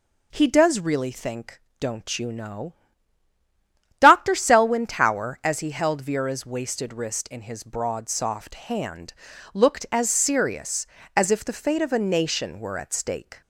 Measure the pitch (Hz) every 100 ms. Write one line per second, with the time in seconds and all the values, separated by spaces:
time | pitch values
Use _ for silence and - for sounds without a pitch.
0 | _ _ _ - 294 294 339 240 165 143
1 | 131 - 127 117 117 - _ _ 131 110
2 | - - 120 113 107 104 156 _ _ _
3 | _ _ _ _ _ _ _ _ _ _
4 | 277 359 - 370 - 226 226 233 233 -
5 | 117 104 113 143 160 156 156 143 160 151
6 | 135 139 131 135 123 127 127 - 120 117
7 | 113 - - 123 104 113 113 117 117 113
8 | 113 - 117 107 - - - 233 113 85
9 | 87 - - - - 196 254 - - 233
10 | 233 - - 277 160 80 - - - -
11 | - - 185 214 - - 294 311 311 240
12 | 196 170 160 - 104 87 104 92 78 -
13 | - 85 - -